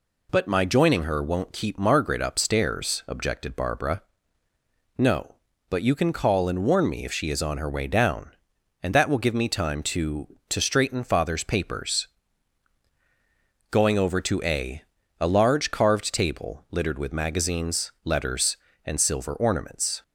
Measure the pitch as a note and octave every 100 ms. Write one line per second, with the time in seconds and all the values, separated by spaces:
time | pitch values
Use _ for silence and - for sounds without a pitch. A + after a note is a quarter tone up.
0 | _ _ _ F#3 C3+ F#2+ F#2 B2 E3 G#2+
1 | D#2 D2+ D2 F2 F#2 - G#2+ - G2+ C#3+
2 | - B1+ B1+ - - A2 D#2+ A1 - -
3 | - B1 C#2 - C2 B1 B1+ A#1 C2+ G2
4 | _ _ _ _ _ _ _ _ _ -
5 | B2+ D#2 - - _ _ _ F2+ A2+ C#3+
6 | E3+ - B2 F#2+ F2+ F#2 G#2 F#3+ C3 B1
7 | B1 - D#2+ C#2+ D#2 C#2+ D2 C#2 C#2 G#2
8 | A#2 A#1+ - _ _ _ _ _ F2+ C3+
9 | C#3 C3+ A#2 A#2 A#2 - D#2+ D2 - F2+
10 | D#2 D2 C2+ - _ - - C#3 C3 B2+
11 | A#2+ F2+ D#2+ E2 - G#2+ E2 G#1+ - -
12 | - _ _ _ _ _ _ _ _ _
13 | _ _ _ _ _ _ _ G#2+ G#2+ G#2
14 | F#2+ F#2 - G2 E2+ D2+ B1+ C#2 _ _
15 | _ _ E2+ G2 A2+ D3 - - G#2+ G#2+
16 | - - F2 C2 - - _ F2 D#2+ C#2
17 | C#2 D#2 D#2+ E2+ F2 E2+ E2 E2 - _
18 | E2 D2 C2 B1+ - - _ _ - D#2
19 | - C#2 C2 D2 A2+ E2+ - - - -
20 | _